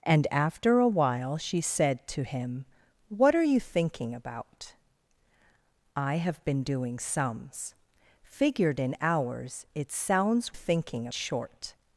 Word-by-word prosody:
And 155 -3 +5
after 165 +12 +4
a 245 - +6
while 145 - +1
she 170 +2 -2
said 140 -5 +1
to 145 - -4
him, 125 0 -6 0.4
"What 265 +8 +6
are 335 - +5
you 280 -5 +5
thinking 165 - -3
about?" 120 - -12 1.2
"I 140 +1 -1
have 170 -1 -3
been 140 -4 -1
doing 125 -3 -3
sums. 130 0 -4 0.5
Figured 230 - +1
in 130 +1 -1
hours 145 -5 -2
it 150 -2 -6
sounds 210 +5 +1
thinking 155 -9 -3
short. - - -5
150 Hz, 125 wpm, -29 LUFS, 130-180 Hz, 1.2 s, a